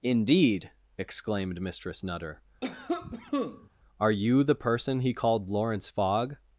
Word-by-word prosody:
"Indeed!" 120 - +4 0.3
exclaimed 95 -4 -3
Mistress 95 -2 -7
Nutter, 85 -4 -7 1.6
"are 105 0 +5
you 120 +7 +4
the 150 0 +4
person 125 +2 0
he 125 -1 +1
called 115 -4 +1
Lawrence 105 0 -1
Fogg?" 120 +9 0
110 Hz, 110 wpm, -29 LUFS, 95-125 Hz, 1.6 s, are